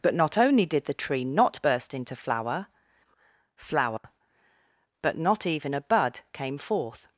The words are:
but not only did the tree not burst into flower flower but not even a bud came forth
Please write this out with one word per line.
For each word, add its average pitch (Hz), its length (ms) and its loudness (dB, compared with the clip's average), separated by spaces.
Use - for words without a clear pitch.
but - 140 2
not 165 220 2
only 240 280 6
did 156 200 0
the - 160 -4
tree 131 240 -2
not 156 380 0
burst 127 320 0
into 127 220 -8
flower 120 520 -4
flower 123 420 -2
but - 160 0
not 185 280 0
even 147 300 -2
a 143 60 -2
bud 123 400 0
came 135 240 -6
forth 143 500 -6